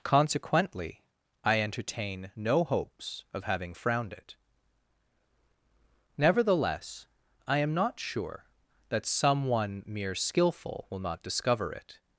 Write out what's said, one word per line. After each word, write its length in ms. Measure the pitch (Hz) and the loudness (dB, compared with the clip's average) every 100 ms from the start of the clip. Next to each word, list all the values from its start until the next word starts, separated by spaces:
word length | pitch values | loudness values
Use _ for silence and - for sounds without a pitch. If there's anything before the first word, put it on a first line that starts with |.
Consequently, 1000 | - 139 151 139 - 156 190 92 82 - _ _ _ _ | 6 4 4 0 2 0 0 -6 -8 -10 _ _ _ _
I 180 | 110 110 | 2 2
entertain 680 | 107 113 - - 104 95 95 | 2 -4 -6 -6 -6 -6 -10
no 300 | - 107 147 | -6 2 2
hopes 600 | 175 110 - _ - - - | 4 0 -2 _ -14 -14 -10
of 120 | 95 | -8
having 300 | 107 92 87 | -4 -4 -4
frowned 400 | 90 120 120 110 | -4 -2 -2 -4
it; 240 | - - - _ _ _ _ _ _ _ _ _ _ _ _ _ _ _ _ _ - | -12 -18 -20 _ _ _ _ _ _ _ _ _ _ _ _ _ _ _ _ _ 4
nevertheless, 920 | 151 208 214 175 95 76 - - - _ _ _ - | 4 6 4 4 2 -2 -8 -16 -20 _ _ _ -2
I 120 | 143 | 0
am 160 | 147 | 2
not 240 | 160 226 - | 2 0 -2
sure 460 | - 117 85 - _ _ _ _ _ | -6 -4 -6 -10 _ _ _ _ _
that 180 | 110 - | -4 -2
some 400 | - 143 139 135 | 2 2 2 2
one 360 | 117 104 98 - | 0 0 -4 -6
mere 280 | 104 98 | -6 -4
skilful 720 | 90 - - 175 - - - - | -4 0 2 2 2 -10 -10 -8
will 80 | 95 | -6
not 240 | 92 82 | -4 -6
discover 500 | - - 123 120 90 | -6 -2 0 0 0
it. 260 | - - - _ | -6 -14 -20 _